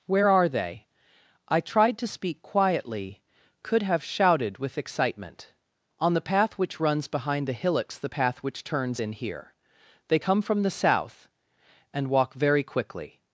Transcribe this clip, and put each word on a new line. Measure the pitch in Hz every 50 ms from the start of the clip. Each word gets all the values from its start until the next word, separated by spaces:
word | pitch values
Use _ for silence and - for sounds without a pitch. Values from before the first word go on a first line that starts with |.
| _
"Where | - 190 196 202 202
are | 196 185 175 165
they?" | 131 113 92 87 87 113 _ _ _ _ _ _ _ _ _ _ _ _ _
I | - 151 170
tried | 165 - - 220 214 240 226 -
to | 240
speak | 214 - - - 180 156 _
quietly, | - - - 202 196 190 175 147 - 117 110 104 98 95 98 _ _ _ _ _ _ _ _ _
could | - - 220 226 208
have | 190 180 160 -
shouted | - - - 202 180 170 147 127 104 98
with | - 135 135 -
excitement. | 151 131 - - - 135 123 - 104 95 82 - - - - _ _ _ _ _ _ _ _ _ _
"On | 160 175 175
the | 165
path | - - 196 196 214 214 -
which | - 190 - - -
runs | 160 151 147 151 147
behind | - - 139 120 147 143 143 143
the | 127 127
hillocks | - - 180 170 127 - - -
the | - -
path | 135 - 147 131 123 127 - -
which | 135 - - -
turns | - 160 139 131 127 123 120
in | 113 107 107
here. | 107 123 104 85 71 - - _ _ _ _ _ _ _ _ _ _ _ -
They | 160
come | 156 - 190 196 208
from | 202 - 214 208
the | 202 196
south, | - - - 165 131 95 76 - - _ _ _ _ _ _ _ _ _ _ _ _ _ _ _
and | - 143 139 131
walk | 131 135 127 -
very | - 127 147 143 147 147
quickly. | 139 - - 131 - _ - 90 76 73 _ _ _ _